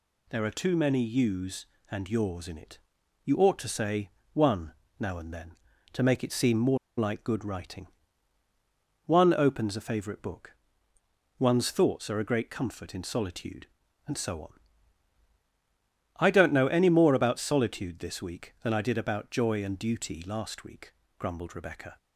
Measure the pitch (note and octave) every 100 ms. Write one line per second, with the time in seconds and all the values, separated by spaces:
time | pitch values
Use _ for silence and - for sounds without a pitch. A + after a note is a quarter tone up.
0 | _ _ _ A#2+ G#2+ - F#3 E3+ D3 C3
1 | A2+ B2 A#2 F#2 F#2 - - _ _ G#2
2 | F#2+ A2+ G#2 F2 E2+ D#2 - - _ _
3 | _ _ - C#3 F#3+ - A2 - G#2+ G#2+
4 | G2+ _ _ D3+ D3 G2 D#2 _ _ _
5 | G#2 F2 E2 E2+ E2 - _ _ _ -
6 | B2+ B2 - - B2 A2 B2 C3+ _ -
7 | G#2+ G#2+ - G#2+ G2+ F#2+ F2 - F2 _
8 | _ _ _ _ _ _ _ _ _ _
9 | - E3 F3+ - C#3+ C3 G#2+ G#2 - A2+
10 | G#2 G2+ G2+ E2 - _ _ _ _ _
11 | _ _ _ _ C3 B2 A#2 - D#3 E2+
12 | - G#2+ A2 A#2 - - A#2+ - F#2+ F#2+
13 | - - F#2+ - - - - _ _ _
14 | - C#3 - E2 D#2 _ _ _ _ _
15 | _ _ _ _ _ _ _ _ _ _
16 | _ - F3+ G3 E3+ C#3 C3 E3+ F#3 E3
17 | E3 C3 A#2+ B2 - D3 A2 - F2+ E2+
18 | E2+ - F#2 F2 - _ A#2+ A2 A2 A#2
19 | A2 G#2 - - A#2 G#2+ G2 F#2+ A2+ A2+
20 | - D#2+ F#2 A2 G#2 - - - - _
21 | _ _ F#2+ E2+ E2+ F2 D#2+ D#2 - -
22 | _